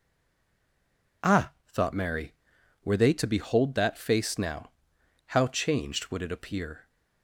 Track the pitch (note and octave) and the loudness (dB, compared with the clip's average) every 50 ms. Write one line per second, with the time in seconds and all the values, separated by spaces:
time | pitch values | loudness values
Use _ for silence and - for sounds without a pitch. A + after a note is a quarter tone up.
0 | _ _ _ _ _ _ _ _ _ _ _ _ _ _ _ _ _ _ _ _ | _ _ _ _ _ _ _ _ _ _ _ _ _ _ _ _ _ _ _ _
1 | _ _ _ _ - F3 G3+ F3 F2+ - _ _ _ _ - - F#2+ - - G2 | _ _ _ _ 2 4 4 4 4 0 _ _ _ _ -2 -2 -2 0 0 -2
2 | F#2 F2 E2 D#2+ D#2 D2+ _ _ _ _ _ _ _ _ _ _ _ F#2+ G2+ F#2+ | -2 -2 -2 -4 -6 -8 _ _ _ _ _ _ _ _ _ _ _ 0 4 4
3 | A2+ C3 D#3+ - - A2 G#2+ F#2+ - - - A2+ C3 C#3 C3+ G#2 G2+ A2 - - | 4 4 4 2 -2 -2 -2 -2 -2 2 2 2 2 2 0 0 0 0 -2 -6
4 | - - A2+ A2 G#2+ - - - F#2+ E2 D2+ C#2 - - _ _ _ _ _ _ | 0 0 0 2 2 -2 -4 -4 -4 -4 -4 -8 -12 -18 _ _ _ _ _ _
5 | _ _ _ _ _ _ - C3 C3 B2 - - - - D#3 A#2 D2 C#2 C#2+ - | _ _ _ _ _ _ 0 2 2 2 -2 -4 -2 0 0 -2 -2 -4 -8 -8
6 | - - F#2 F2+ F2+ E2 F2 - - - G2+ F#2+ E2+ D2+ D2+ - _ _ _ _ | -8 -6 -8 -8 -6 -8 -8 -10 -10 -8 -6 -6 -6 -8 -12 -16 _ _ _ _
7 | _ _ _ _ | _ _ _ _